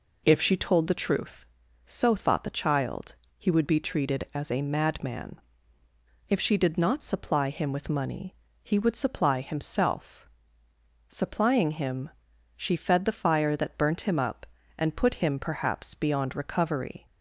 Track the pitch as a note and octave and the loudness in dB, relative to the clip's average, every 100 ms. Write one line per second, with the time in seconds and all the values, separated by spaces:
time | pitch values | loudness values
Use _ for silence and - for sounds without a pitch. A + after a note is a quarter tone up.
0 | _ _ - D#3 - F#3 - F3 D#3+ F3+ | _ _ 4 4 4 0 2 2 2 -2
1 | - C#3+ - - - _ _ _ - - | 0 -2 -2 -16 -20 _ _ _ -10 0
2 | A#3+ G#3 - F#2+ - - D#3 C#3+ B2+ G1+ | 2 2 2 0 -2 -4 0 2 0 -6
3 | G1+ - _ _ - D#3+ C#3+ D#3 - D#3 | -12 -20 _ _ 0 2 2 0 0 -4
4 | C#3 C3+ - C#3+ D3 B2+ C#3+ D3 D#3 - | -2 -4 -4 -6 -2 -2 0 0 0 -2
5 | C3+ A#2 - - _ _ _ _ _ _ | -8 -8 -10 -14 _ _ _ _ _ _
6 | _ _ _ G3 - G#3 F3+ E3 E3+ C#4+ | _ _ _ -2 2 2 2 2 0 0
7 | - F#3+ - D3+ C#3 - C#3+ C#3 - D3 | -2 -4 0 0 0 -2 -2 -2 -2 -2
8 | C3 B2 F#3 _ _ _ - G3+ A3+ - | -2 -6 -10 _ _ _ -2 2 2 0
9 | C4 - D3+ C3 C3 D3+ - - D#3+ - | -2 2 2 2 -2 -4 -2 2 2 0
10 | - - - _ _ _ _ _ _ _ | -8 -20 -20 _ _ _ _ _ _ _
11 | _ - F#3 - A3 C4 D#3 D#3 C3+ C3 | _ -4 -4 0 2 4 2 0 -4 -4
12 | C#3 _ _ _ _ _ - E3+ - F3+ | -8 _ _ _ _ _ -2 -2 2 2
13 | G3+ - E3+ D#3 D3+ D3+ D3 - D3+ F3 | 2 0 2 2 2 0 -2 0 0 0
14 | - D#3+ B2 - - - _ - D#3+ - | 0 0 -2 -6 -18 -20 _ -2 -2 2
15 | B3 - D#3+ C#3 - D#3 C3 - - - | 0 2 -2 0 -4 -4 -4 -4 -8 -4
16 | D3+ C#3+ C3+ C#3 - - E3 D3 B2 - | -2 0 -2 -6 -4 -2 0 -2 -6 -10
17 | _ _ | _ _